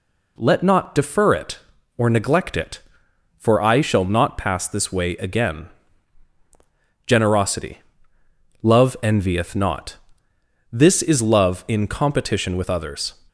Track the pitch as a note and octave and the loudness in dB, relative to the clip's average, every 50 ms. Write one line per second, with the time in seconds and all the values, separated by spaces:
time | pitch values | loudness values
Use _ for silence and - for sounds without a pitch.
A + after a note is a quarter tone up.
0 | _ _ _ _ _ _ _ - A2 C3+ E3+ - F3 F#3+ G3 F3+ - - - D3 | _ _ _ _ _ _ _ -2 0 0 2 2 2 2 2 2 0 0 -2 -2
1 | C3+ - - G3+ G#3+ F#3+ G#2+ D2+ C#2+ - - - _ _ _ _ _ _ _ - | -2 0 0 2 2 2 2 0 -2 -12 -16 -18 _ _ _ _ _ _ _ -2
2 | A#2+ A#2+ A#2 A#2 G2+ B2 D3 F3+ F3+ - - E2 D#2 - - - - _ _ _ | 0 2 2 2 2 2 0 0 0 -2 -6 -6 -8 -8 -14 -20 -20 _ _ _
3 | _ _ _ _ _ _ _ _ - A2+ G#2+ G2+ G2+ A2 A2+ C#3 D3 - - G#2 | _ _ _ _ _ _ _ _ 0 2 2 2 4 2 2 2 0 0 0 0
4 | F#2 F#2 G#2 A2+ C#3 - - - - G#2 F#2 F#2 - - - G#2 - - - F#2 | 0 2 2 0 0 0 -2 -6 -4 -4 -4 -4 -6 -6 -6 -6 -6 -4 -4 -4
5 | F2 F2 F2+ - G2 F#2 - A2 A#2+ G2+ D2+ D#2+ E2+ - - _ _ _ _ _ | -2 -2 -4 -6 -8 -4 -2 -2 -2 -2 -4 -8 -14 -18 -20 _ _ _ _ _
6 | _ _ _ - - _ _ _ _ _ - _ _ _ _ _ _ _ _ _ | _ _ _ -20 -20 _ _ _ _ _ -20 _ _ _ _ _ _ _ _ _
7 | _ - B2 A2+ A2 G#2 G#2+ G#2 G2 - - F#2 - - - - _ _ _ _ | _ 0 2 2 4 2 2 2 0 -2 -6 -8 -10 -12 -16 -20 _ _ _ _
8 | - _ _ _ _ _ _ _ _ _ _ _ - A2 A2+ A#2+ C3 C3 - - | -20 _ _ _ _ _ _ _ _ _ _ _ 2 4 6 6 4 2 0 -4
9 | - A2 G#2+ G#2 F2+ F#2+ F2+ E2+ F2 - - G2 G2 F#2 D2+ - - - - - | -2 0 0 0 0 0 -2 -2 -4 -4 -4 -2 -2 -2 -2 -6 -10 -16 -20 -20
10 | _ _ - _ _ _ _ _ _ _ _ _ _ _ - A#2 C#3+ F3+ G3 - | _ _ -20 _ _ _ _ _ _ _ _ _ _ _ 2 4 4 6 6 4
11 | - - D#3 B2 A2+ A2 A2+ G#2 F#2+ F2+ F2+ - - - A2+ G#2+ G#2 G2+ - - | 0 0 0 0 2 4 4 4 4 2 0 -4 -4 -4 -2 -2 -2 -2 -2 -2
12 | D3 C#3+ D3 C#3 - - A2 G2 - F#2+ F2+ F2+ F2+ - F#2 F2 D#2+ D2+ C#2+ - | -2 0 0 -2 -2 -2 -4 -4 -4 -4 -4 -4 -4 -4 -4 -4 -6 -8 -10 -10
13 | - - - _ _ _ | -10 -10 -10 _ _ _